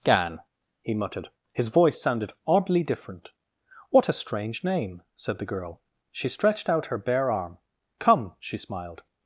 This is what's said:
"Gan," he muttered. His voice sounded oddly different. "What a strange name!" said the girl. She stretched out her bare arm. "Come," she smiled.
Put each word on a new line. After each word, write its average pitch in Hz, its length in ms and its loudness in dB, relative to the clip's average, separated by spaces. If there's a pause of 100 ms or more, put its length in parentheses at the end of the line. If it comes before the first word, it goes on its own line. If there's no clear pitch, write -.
"Gan," 87 360 2 (420)
he 113 140 -4
muttered. 101 340 -4 (240)
His 120 160 -2
voice 170 320 4
sounded 117 320 -2 (140)
oddly 180 360 2
different. - 460 -6 (640)
"What - 180 6
a - 40 0
strange 107 500 -4
name!" 123 400 -2 (120)
said - 220 -4
the 104 80 -4
girl. 92 360 -8 (300)
She - 160 -6
stretched 208 420 0
out 160 180 0
her 120 100 -4
bare 127 320 0
arm. 90 300 -4 (400)
"Come," 139 400 4
she - 180 -8
smiled. 87 460 -8 (220)